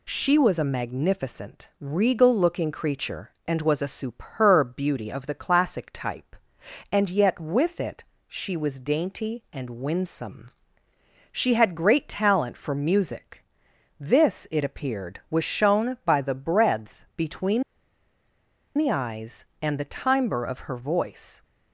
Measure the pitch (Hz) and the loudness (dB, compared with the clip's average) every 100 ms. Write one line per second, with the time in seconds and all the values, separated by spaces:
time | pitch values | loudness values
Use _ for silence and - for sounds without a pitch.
0 | - - - 302 247 160 143 131 120 127 | -8 -4 2 4 4 2 0 -2 -4 -2
1 | 165 190 127 - 104 _ - _ 139 160 | 0 0 -4 -6 -10 _ -20 _ -6 0
2 | 233 233 254 226 175 180 156 - 156 139 | 0 6 4 6 2 2 -4 -2 -4 -2
3 | - 82 104 _ - 165 156 147 143 - | -6 -8 -12 _ -4 0 0 0 -2 -4
4 | 131 - - - 214 175 127 123 143 135 | -8 -10 -20 2 6 6 4 -2 -2 -2
5 | 107 139 - - - 175 180 - - - | -4 -6 -6 -8 2 2 2 -4 -8 -8
6 | 117 80 _ - _ _ - - - 202 | -6 -8 _ -20 _ _ -20 -20 -2 0
7 | 196 185 196 - 156 196 330 - 113 - | 2 4 2 2 -2 0 0 -2 -8 -8
8 | - _ _ - - 170 151 131 131 151 | -20 _ _ -6 -4 -2 -2 -4 -2 -2
9 | 180 - 220 233 _ 143 123 117 139 175 | -2 -4 -6 -6 _ -10 -8 -6 -2 -2
10 | 185 - 113 98 120 _ _ _ _ _ | -2 -4 -8 -12 -20 _ _ _ _ _
11 | _ _ _ - 254 233 220 156 170 277 | _ _ _ -2 0 4 2 4 4 4
12 | - - 214 190 123 - - 143 147 202 | 0 0 2 2 0 -6 -4 -2 2 2
13 | 180 110 _ - _ _ _ _ _ _ | 0 -4 _ -20 _ _ _ _ _ _
14 | 143 262 294 - - 156 139 - 143 104 | 2 4 4 2 -2 -2 -4 -6 -6 -6
15 | 90 - _ 160 - - 208 208 240 254 | -8 -12 _ 0 0 2 4 4 0 -4
16 | - 143 135 135 143 190 220 110 107 - | 0 2 0 -4 0 2 2 0 -6 -20
17 | _ - 156 - 190 226 269 _ _ _ | _ -6 -6 -2 -2 0 -2 _ _ _
18 | _ _ _ _ _ _ _ 285 302 156 | _ _ _ _ _ _ _ -2 0 0
19 | 123 110 113 - - _ 151 143 143 - | -2 -6 -8 -10 -12 _ -4 -2 -6 -4
20 | 262 269 247 123 120 127 - 123 127 175 | 0 2 0 -2 -2 -6 -6 -8 -2 -2
21 | 110 - - - _ _ _ | -2 -6 -8 -8 _ _ _